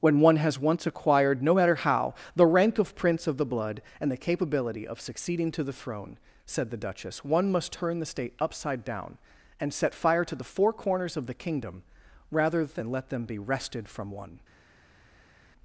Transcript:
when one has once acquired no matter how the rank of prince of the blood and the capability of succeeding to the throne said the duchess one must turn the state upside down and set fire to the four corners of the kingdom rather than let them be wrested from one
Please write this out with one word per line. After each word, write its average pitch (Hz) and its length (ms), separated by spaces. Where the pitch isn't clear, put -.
when 151 180
one 160 180
has 151 200
once 147 300
acquired 139 560
no 156 100
matter 175 220
how 123 400
the 175 120
rank 185 320
of 190 160
prince 170 320
of 143 100
the 143 80
blood 110 380
and 147 120
the 127 60
capability 135 680
of - 140
succeeding 165 520
to 156 120
the 135 100
throne 104 440
said 120 280
the 113 120
duchess 95 400
one 175 280
must 180 200
turn 170 280
the 156 120
state 123 280
upside 143 440
down - 360
and 147 120
set - 220
fire 170 320
to 160 100
the 131 80
four 208 300
corners 185 440
of 127 100
the 127 80
kingdom 107 480
rather 160 340
than 127 240
let 131 200
them 120 160
be 110 120
wrested 113 500
from 101 240
one 98 300